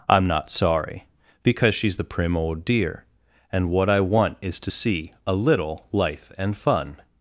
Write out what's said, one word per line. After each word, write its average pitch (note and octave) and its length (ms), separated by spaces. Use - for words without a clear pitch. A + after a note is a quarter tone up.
I'm F#2+ 180
not D#2 220
sorry, - 560
because A#2+ 320
she's G2 220
the - 80
prim E2+ 320
old D#2+ 280
dear, A2+ 420
and F#2 180
what F#2+ 200
I G2+ 100
want F#2+ 420
is F#2 200
to F#2+ 100
see E2+ 440
a F#2+ 80
little F#2+ 560
life E2+ 460
and G2 200
fun. D2 400